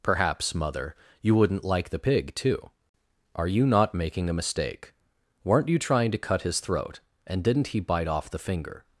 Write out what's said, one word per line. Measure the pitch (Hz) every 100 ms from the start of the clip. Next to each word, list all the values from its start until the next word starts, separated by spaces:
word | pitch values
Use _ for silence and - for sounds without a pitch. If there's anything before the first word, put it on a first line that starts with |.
"Perhaps, | - 90 87 78 -
mother, | 85 76 73 69 - - _
you | 107
wouldn't | 110 101 95
like | 92 90 -
the | -
pig, | 131 131 69
too. | - 131 - - _ _ _ _ _ _
Are | - 85
you | 101
not | 135 104 107
making | 87 80 - 87
a |
mistake? | 85 - - 85 - - _ _ _ _ _
Weren't | 87 123 156
you | 165
trying | - 127 117
to | 107
cut | - 95
his | 87 -
throat, | - 85 - - _ _
and | - 92
didn't | 92 135 139
he | 110
bite | 85 85 80
off | 78 -
the | 90
finger?" | - 90 71 - _ _